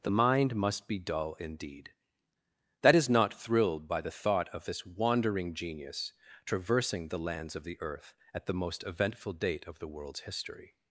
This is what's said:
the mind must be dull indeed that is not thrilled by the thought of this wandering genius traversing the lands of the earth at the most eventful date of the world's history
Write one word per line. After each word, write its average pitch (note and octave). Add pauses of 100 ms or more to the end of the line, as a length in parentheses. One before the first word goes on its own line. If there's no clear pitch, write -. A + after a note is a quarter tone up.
the G2+
mind B2
must G2+
be G2+
dull D#2+
indeed D2+ (920)
that D3
is D3
not A2+
thrilled F#2+
by E2
the E2
thought G2
of -
this -
wandering G2+
genius D2+ (320)
traversing F#2+
the F2
lands E2
of D2+
the E2+
earth D2+ (220)
at -
the G2
most F2
eventful G2+
date E2
of D#2+
the D#2+
world's D2
history - (140)